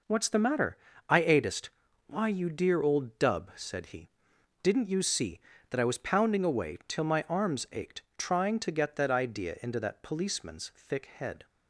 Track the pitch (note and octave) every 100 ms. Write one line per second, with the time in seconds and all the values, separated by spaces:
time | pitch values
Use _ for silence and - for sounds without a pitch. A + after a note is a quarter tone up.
0 | _ G#3+ - G#3+ A3+ D4 A#2 - - -
1 | - D#3+ E3 D3+ G#2+ - - _ _ _
2 | - D3 A3 G3 F3 D#3 F3+ E3+ D3 D3
3 | B2 _ C3+ - F#2 - - F#2 E2 E2
4 | E2+ _ _ _ _ _ F3+ A3 G3+ F#3+
5 | F3+ - G2+ - - - _ B2 A#2+ B2
6 | - F#3+ A3 G3+ F3+ B2 D#2+ - - -
7 | D#3 D#3 - F3 G#3 D3+ - A#2+ - -
8 | _ - - F3+ G3 A3 - D#3 D3 -
9 | C#3 B2+ B2+ G#2 F2 - A#2+ A#2+ G#2 -
10 | - D#3 G3 - D#2+ D#2 - - - C#3
11 | - - B2 - - _